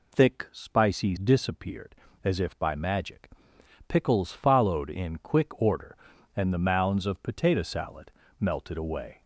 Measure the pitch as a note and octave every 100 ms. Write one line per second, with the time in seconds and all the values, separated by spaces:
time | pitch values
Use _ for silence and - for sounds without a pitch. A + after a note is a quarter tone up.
0 | _ - B2+ - - - - A2+ A2 F#2
1 | G#2 F2+ G2 C3 - E2+ G2+ G2 - -
2 | _ _ G2 F#2 F2 - D#2+ D2 F2 G2
3 | E2+ - - - _ _ _ _ - E3+
4 | - A2 F2 - C#3 C3 G#2 D#2+ C#2 -
5 | F2 E2 - D#3 D#3 - A2 F2+ - -
6 | - _ _ - F#2+ F2 F#2 F#2 F#2+ G2
7 | G2 F#2+ - - E3+ C#3 E2+ F#2+ D#2+ C#2
8 | - _ _ _ G2 D2 - D#2+ D#2+ D2+
9 | A#1 -